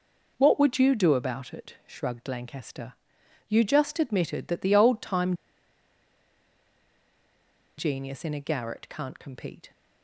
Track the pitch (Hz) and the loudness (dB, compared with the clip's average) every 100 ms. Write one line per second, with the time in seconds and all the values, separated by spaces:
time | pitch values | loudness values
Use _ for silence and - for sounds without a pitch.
0 | _ _ _ _ 277 - 285 - 262 240 | _ _ _ _ 4 6 2 4 2 4
1 | 175 131 127 123 131 117 - - _ - | 4 2 0 -6 -8 -14 -14 -20 _ -6
2 | 131 120 - 123 120 135 - - 123 - | -6 -6 -8 -8 -8 -12 -12 -12 -12 -14
3 | _ _ _ _ _ 214 214 285 294 - | _ _ _ _ _ 0 4 2 2 -2
4 | 294 196 165 143 135 175 190 202 233 226 | 0 0 0 -4 -4 -2 2 6 6 4
5 | - 185 180 180 _ _ _ _ _ _ | -2 -2 0 -2 _ _ _ _ _ _
6 | _ _ _ _ _ _ _ _ _ _ | _ _ _ _ _ _ _ _ _ _
7 | _ _ _ _ _ _ _ - 156 135 | _ _ _ _ _ _ _ -4 -4 -2
8 | 135 135 160 147 139 139 117 - - - | -6 -8 -6 -6 -4 -4 -4 -8 -12 -8
9 | 131 - 143 127 139 - - _ _ _ | -8 -10 -14 -12 -12 -14 -20 _ _ _